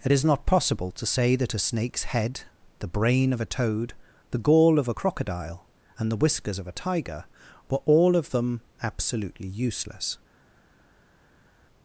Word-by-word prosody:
It 140 0 +4
is 140 -1 +5
not 150 -3 +2
possible 130 - +2
to - - -8
say 125 +2 +3
that 125 -2 -1
a - - -3
snake's 115 +4 -1
head, 120 +1 -3 0.4
the - - -7
brain 125 +8 +2
of 120 - -3
a - - -1
toad, 115 -1 -2 0.4
the 125 - -2
gall 160 +4 +6
of 135 - -1
a 120 - -2
crocodile, 90 - -5 0.3
and 110 0 -2
the 110 - -1
whiskers 105 -9 +1
of 95 - -9
a 90 - -10
tiger, 155 - -5 0.4
were 135 - +1
all 170 +4 +5
of 165 - -1
them 120 -2 -1 0.2
absolutely 110 -3 -4
useless. 110 +3 -4
120 Hz, 160 wpm, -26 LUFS, 110-140 Hz, 0.4 s, gall